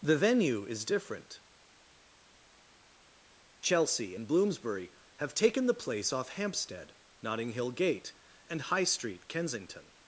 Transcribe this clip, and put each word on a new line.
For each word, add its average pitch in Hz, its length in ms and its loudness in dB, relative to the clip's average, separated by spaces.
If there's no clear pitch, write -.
The 151 160 4
venue 156 480 4
is 110 180 -6
different. - 580 -4
Chelsea 139 540 2
and 104 140 -8
Bloomsbury 120 640 0
have 147 180 -4
taken 233 320 4
the 240 80 4
place 110 380 -2
off 131 240 -4
Hampstead, 180 560 -6
Notting 113 320 -2
Hill 123 200 -2
Gate, 151 400 0
and 160 120 -4
High 180 240 0
Street, 104 420 -4
Kensington. 131 680 -6